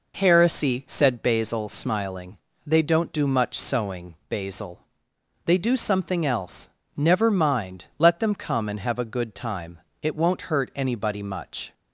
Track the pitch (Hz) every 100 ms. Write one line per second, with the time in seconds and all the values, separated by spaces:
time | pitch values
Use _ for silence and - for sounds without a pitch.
0 | _ - 190 170 170 - 143 123 - -
1 | 135 123 127 113 110 113 107 - 127 107
2 | 98 92 90 - _ _ - 160 156 165
3 | 165 151 143 131 120 - - 127 101 90
4 | 87 80 _ 107 98 92 98 90 _ _
5 | _ _ _ _ - 180 202 254 - 190
6 | 180 175 151 113 92 - - _ _ -
7 | 156 180 226 196 151 127 92 92 - _
8 | 165 170 220 202 - 127 107 104 110 113
9 | 117 123 120 - 120 95 85 85 _ _
10 | 151 147 170 185 - 147 131 - 131 117
11 | 107 101 101 92 71 - - _ _